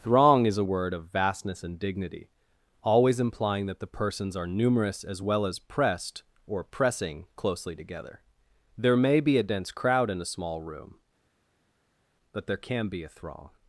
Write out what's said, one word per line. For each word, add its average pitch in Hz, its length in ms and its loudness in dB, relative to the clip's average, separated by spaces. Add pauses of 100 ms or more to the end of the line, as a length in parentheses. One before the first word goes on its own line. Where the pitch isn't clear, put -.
Throng 127 440 6
is 101 100 0
a 104 60 0
word 92 320 -2
of 85 180 -10
vastness 95 500 -2
and 85 160 -8
dignity, 92 520 -6 (520)
always 120 380 4
implying 107 460 -2
that 95 160 -8
the 104 60 -10
persons 98 500 -4
are 87 100 -6
numerous 107 560 2
as 98 180 -8
well 104 240 0
as 92 140 -4
pressed - 640 -2 (240)
or 92 160 -6
pressing 87 640 -2 (100)
closely 90 400 -4
together; 82 460 -14 (560)
there 123 180 4
may 135 240 6
be 143 180 4
a 113 60 4
dense 98 300 -4
crowd 127 360 2
in 92 120 -4
a 85 40 -8
small 82 360 -8
room, 78 380 -14 (1300)
but - 140 -8
there 101 100 -4
can 117 320 -4
be 92 140 -8
a 78 60 -14
throng. - 420 -14 (180)